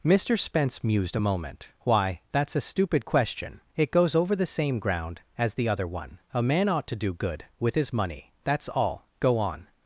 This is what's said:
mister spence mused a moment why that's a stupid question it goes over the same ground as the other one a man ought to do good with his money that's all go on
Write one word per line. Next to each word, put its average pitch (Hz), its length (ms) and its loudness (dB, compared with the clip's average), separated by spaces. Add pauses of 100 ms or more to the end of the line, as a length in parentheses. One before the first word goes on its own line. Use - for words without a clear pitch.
mister 190 320 4
spence - 480 -2
mused 104 320 2
a 110 60 0
moment 90 520 -4 (100)
why 98 400 0 (100)
that's 143 240 0
a 151 60 2
stupid - 440 0
question - 540 -2 (160)
it 156 160 0
goes 175 240 4
over 180 180 4
the 185 140 0
same 139 320 0
ground 87 440 -4 (140)
as 117 180 0
the 120 120 0
other 95 220 0
one 78 300 -10 (160)
a 120 80 2
man 165 260 2
ought 160 200 -2
to 107 140 -4
do 95 120 0
good 82 300 -4 (140)
with 117 160 0
his 151 180 0
money 90 400 -4 (120)
that's 143 240 -2
all 107 380 -2 (120)
go 127 200 4
on 85 280 -4 (180)